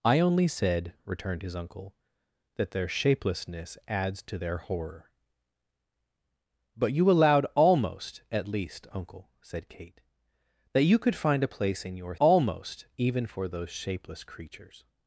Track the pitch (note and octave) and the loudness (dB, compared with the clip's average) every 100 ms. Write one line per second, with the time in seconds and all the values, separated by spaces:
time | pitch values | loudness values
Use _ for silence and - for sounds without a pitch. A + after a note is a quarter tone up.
0 | A2+ C#3+ F3 F3 F3+ - F#2+ F2 E2+ _ | 4 4 4 4 2 2 0 0 -4 _
1 | - F#2 G2 F2 F#2+ F2 F2 - G2 _ | -8 -6 -4 -6 -6 -8 -10 -12 -16 _
2 | _ _ _ _ _ - G#2 G2 F2 - | _ _ _ _ _ -6 -4 -2 -4 0
3 | C#3 C3+ G2+ F2 - E2+ E2+ - - G2+ | 0 2 0 -4 -8 -10 -12 -16 -6 -2
4 | F#2+ G2 - F#2+ E2+ F2 - F2+ D#2+ E2 | -2 -6 -10 -6 -4 -6 -4 -6 -6 -12
5 | _ _ _ _ _ _ _ _ _ _ | _ _ _ _ _ _ _ _ _ _
6 | _ _ _ _ _ _ _ A2 A#2 C#3+ | _ _ _ _ _ _ _ -4 -2 2
7 | F#3 E3+ D#3 C#3+ C#3 - E3 F3 F#2+ E2+ | 4 6 6 4 2 4 4 4 0 -6
8 | - - _ G#2+ F#2+ G#2 F2+ - - F#2+ | -16 -18 _ -4 -2 -4 -6 -10 -10 -10
9 | F2 F#2 - _ - F2 - - E2+ _ | -10 -16 -20 _ -10 -10 -10 -20 -20 _
10 | _ _ _ _ _ _ _ C3+ D#3 A3+ | _ _ _ _ _ _ _ 2 4 4
11 | B3 F#3 D#3 C#3+ C3 - G2 F#2+ F#2+ F2+ | 4 0 0 0 0 -2 -2 -2 -8 -10
12 | F2+ F2+ D3+ F3+ A#2+ F2 - - - - | -10 2 6 6 4 -2 -10 -16 -18 -2
13 | B2 B2 A#2 - F#2 E2+ F2 - - F#2 | -2 0 -6 -6 -6 -6 -8 -8 -6 -6
14 | - D#2+ - - D#2+ - F2 - _ _ | -8 -16 -16 -16 -16 -18 -20 -20 _ _